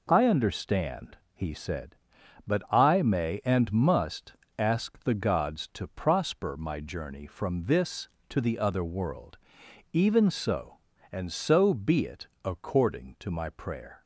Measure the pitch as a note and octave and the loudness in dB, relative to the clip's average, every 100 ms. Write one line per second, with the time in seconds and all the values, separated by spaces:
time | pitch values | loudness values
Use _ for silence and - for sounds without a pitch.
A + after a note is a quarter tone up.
0 | - F3+ B3 E3+ A2 - - G2 D#2 B1 | 4 4 6 4 2 0 -2 0 0 -8
1 | - - _ _ F2 D2+ - C#2+ B1 _ | -14 -18 _ _ -6 -4 -6 -6 -8 _
2 | _ _ - - - G2+ - A2+ C#3+ F#3 | _ _ -20 -20 -4 -4 2 4 6 4
3 | C3 F#2 E2 G2+ B2+ B2+ G#2+ G#2+ D3+ D#3 | 2 2 0 -2 0 2 2 2 4 2
4 | D#2+ - - _ _ - G#2+ A#2 - - | 0 -8 -18 _ _ -2 0 0 -6 -6
5 | - G#2+ G#2+ F2+ D2 D#2 - - F#2+ - | -2 0 2 2 0 -6 -12 -10 -12 -4
6 | D3+ F#3 E3+ - E2 C#2+ D#2+ D2+ D#2 F2+ | 0 0 -2 -8 -8 -6 -6 -6 -8 -8
7 | D2+ C#2 D2 - G2 F2+ F2 E3+ F3+ - | -8 -12 -16 -6 -4 -4 0 0 0 -8
8 | - _ _ C#3 A#2 A2+ G#2 F#2 E2+ F#2 | -14 _ _ -2 0 0 0 0 -4 -4
9 | F2 B1 - - _ - - - _ E3 | -4 -6 -14 -20 _ -20 -20 -20 _ 2
10 | G3+ A3+ G#3 - - D2+ - - _ _ | 4 4 4 2 -2 -4 -6 -20 _ _
11 | _ F#2+ F2+ - - D#3+ G3+ C3 G2+ E3 | _ -8 -6 -6 2 4 4 2 0 0
12 | C2+ - - _ F#2+ F2+ - C3+ A#2 B1 | 0 -8 -20 _ -8 -6 0 2 2 -2
13 | B1+ - G#2 E2 D#2+ - - C2+ A#1 - | -14 -12 -6 -6 -6 -8 -10 -10 -12 -18